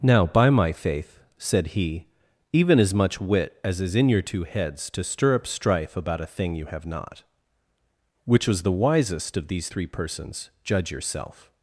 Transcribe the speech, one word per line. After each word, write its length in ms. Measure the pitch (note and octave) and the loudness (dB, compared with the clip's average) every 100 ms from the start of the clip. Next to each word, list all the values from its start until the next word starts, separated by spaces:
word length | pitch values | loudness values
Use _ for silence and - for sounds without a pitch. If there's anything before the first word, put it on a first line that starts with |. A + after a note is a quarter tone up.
"Now, 240 | B2+ A#2+ | 6 4
by 240 | E2+ A2+ B2+ | 6 4 6
my 220 | C3+ E2 | 6 2
faith," 480 | - - D2 - _ _ _ | 0 -4 -4 -8 _ _ _
said 300 | - G2 D#2+ | 0 0 0
he, 400 | G#2 E2+ E2 - _ _ _ _ | -2 -2 -4 -12 _ _ _ _
"even 280 | D#3+ F3 C#3+ | 2 6 6
as 140 | G2 | 6
much 280 | G2+ F#2+ - | 4 0 0
wit 380 | F#2+ G2+ D2+ _ | 0 0 0 _
as 160 | G2 F2+ | -6 -2
is 160 | F#2+ | -2
in 140 | G#2+ C3+ | 2 4
your 120 | G#2 | 2
two 220 | F2 G2 | 0 -6
heads 460 | E2+ A2 D#2 C#2+ - | -6 -4 -4 -6 -10
to 120 | - | -8
stir 320 | F2 - C3+ | -8 0 0
up 100 | B2+ | 0
strife 500 | - - A2 F2+ D#2 | -4 -4 0 0 -2
about 260 | F#2+ E2 E2 | -6 -4 -6
a 40 | |
thing 300 | D#2+ - F2+ | -6 -6 -4
you 100 | E2 | -4
have 200 | D#2 D#2+ | -8 -10
not." 380 | D#2+ D#2+ - - _ _ _ _ _ _ _ _ _ _ | -8 -10 -10 -18 _ _ _ _ _ _ _ _ _ _
Which 220 | - A#2 - | 2 2 2
was 160 | F#2 | 0
the 80 | F#2 | 0
wisest 640 | F#2 B2 D#3+ B2 E2 - G2 | 2 2 2 0 -4 -6 -8
of 100 | D2+ | -4
these 220 | F2+ E2 | -6 -4
three 200 | G2+ E2+ | -6 -8
persons, 640 | - D#2+ - C#2 - - _ | -6 -8 -8 -12 -14 -16 _
judge 280 | - G2+ F2 | -2 -2 -2
yourself. 600 | C#2 - D2+ - - _ _ | -8 -8 -8 -10 -16 _ _